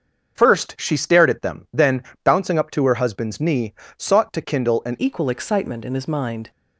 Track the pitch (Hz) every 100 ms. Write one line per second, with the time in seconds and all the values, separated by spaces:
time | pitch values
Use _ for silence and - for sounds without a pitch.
0 | _ _ _ - 254 185 - - - 151
1 | - 175 156 117 95 85 _ 127 143 131
2 | - _ - 165 190 165 - - 131 113
3 | 123 104 113 101 160 139 110 _ - _
4 | - 202 226 - - 139 120 117 123 120
5 | 269 - 139 123 - 202 - 117 123 131
6 | 135 151 123 113 110 _ _